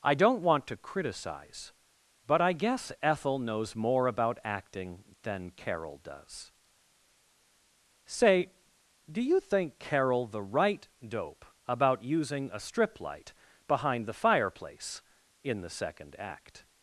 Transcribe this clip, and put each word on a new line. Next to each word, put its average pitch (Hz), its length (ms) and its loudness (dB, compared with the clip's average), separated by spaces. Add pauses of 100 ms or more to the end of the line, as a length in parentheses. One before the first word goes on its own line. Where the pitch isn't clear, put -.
I 143 120 6
don't 208 260 6
want 165 260 4
to 113 100 -8
criticize 82 960 -8 (580)
but 165 100 6
I 180 120 4
guess 226 480 -2
Ethel 139 380 2
knows 110 360 -2
more 127 320 2
about 117 340 0
acting 95 640 -8 (200)
than 95 280 -6
Carol 82 460 -6
does!" - 560 -18 (1500)
"Say, 185 480 4 (580)
do 180 100 -4
you 330 200 2
think 190 400 -2
Carol 127 480 0
the 107 160 -6
right 156 440 0 (160)
dope 104 440 -10 (200)
about 127 360 2
using 139 500 -4
a 104 60 -8
strip - 420 -2
light 73 320 -10 (340)
behind 127 380 0
the 110 80 -6
fireplace 104 880 0 (420)
in 110 200 -2
the 82 80 -10
second 76 460 -8
act? - 500 -14 (160)